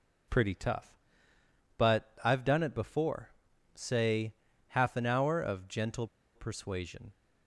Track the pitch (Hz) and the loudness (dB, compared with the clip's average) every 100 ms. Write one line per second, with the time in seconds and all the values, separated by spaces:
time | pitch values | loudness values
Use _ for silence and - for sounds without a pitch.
0 | _ _ _ 127 104 92 - - - _ | _ _ _ 2 2 -2 -4 -6 -8 _
1 | _ _ _ _ _ _ _ - 113 113 | _ _ _ _ _ _ _ 2 4 4
2 | - - 117 131 127 151 156 117 110 151 | 0 -4 0 2 2 2 0 -4 -4 -2
3 | 156 - - _ _ _ _ - - 120 | -2 -4 -10 _ _ _ _ -16 -2 0
4 | 113 110 110 _ _ _ _ 131 123 127 | 2 0 -2 _ _ _ _ 0 2 2
5 | 120 127 143 165 - 98 95 113 110 113 | 0 2 0 0 -2 -4 -6 -4 -4 -4
6 | 113 _ _ _ 113 - - 92 87 - | -8 _ _ _ -10 -8 -6 -6 -6 -12
7 | 104 - _ _ | -16 -20 _ _